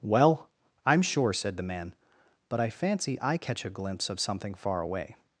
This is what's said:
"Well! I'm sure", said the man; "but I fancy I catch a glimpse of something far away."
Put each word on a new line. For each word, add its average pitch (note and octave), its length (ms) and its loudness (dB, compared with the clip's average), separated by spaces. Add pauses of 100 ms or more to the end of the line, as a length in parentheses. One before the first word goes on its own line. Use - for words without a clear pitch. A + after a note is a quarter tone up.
"Well! C3+ 480 4 (360)
I'm D3+ 160 6
sure", C3 320 2
said F#2+ 240 -4
the F2+ 60 -4
man; F2+ 300 -6 (560)
"but A#2 100 -2
I A#2 100 0
fancy F3 520 -2
I D3 160 0
catch - 280 -6
a G#2 40 -6
glimpse F#2+ 400 -6
of F#2 100 -6
something G2 340 -4
far F#2 280 -4
away." E2+ 340 -6 (240)